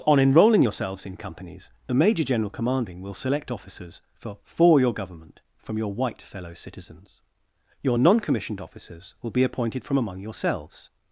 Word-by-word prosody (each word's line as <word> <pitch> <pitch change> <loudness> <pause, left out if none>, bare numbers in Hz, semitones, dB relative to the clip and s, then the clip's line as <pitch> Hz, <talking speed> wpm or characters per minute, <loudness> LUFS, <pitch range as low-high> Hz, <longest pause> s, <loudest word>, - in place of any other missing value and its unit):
"On 150 -2 +6
enrolling 165 +12 +7
yourselves 95 -4 -2
in 95 -1 -10
companies, - - -13 0.2
the 125 - -4
major 170 - +3
general 115 -7 -1
commanding 115 -6 -3
will 100 +1 -9
select 135 +2 -3
officers 95 -5 -10
for 100 - -12
for 165 -3 +5
your 125 -3 +2
government 85 -6 -11 0.2
from 110 - -7
your 110 -2 -3
white 120 +2 -4
fellow 90 -4 -13
citizens. - - -16 0.6
Your 125 -3 +1
non 175 - +5
commissioned 110 - -3
officers 90 0 -15
will 115 - -5
be 125 - +2
appointed 125 -1 -2
from 140 -1 0
among 100 -7 -4
yourselves. 110 +2 -6
115 Hz, 165 wpm, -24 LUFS, 95-135 Hz, 0.6 s, enrolling